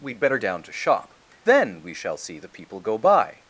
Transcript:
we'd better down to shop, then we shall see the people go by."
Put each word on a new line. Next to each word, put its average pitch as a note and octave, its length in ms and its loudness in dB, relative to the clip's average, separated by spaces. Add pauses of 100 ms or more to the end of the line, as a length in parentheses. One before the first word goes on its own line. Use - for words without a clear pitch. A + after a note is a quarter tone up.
we'd B2+ 180 -10
better C3 200 2
down F#2 260 -4
to - 80 -18
shop, - 480 -2 (240)
then F#3+ 380 2
we E2+ 100 -12
shall D#2+ 240 -6
see - 220 -14
the F#2 120 -18
people F#2 320 -16
go A2 180 -2
by." D3+ 520 2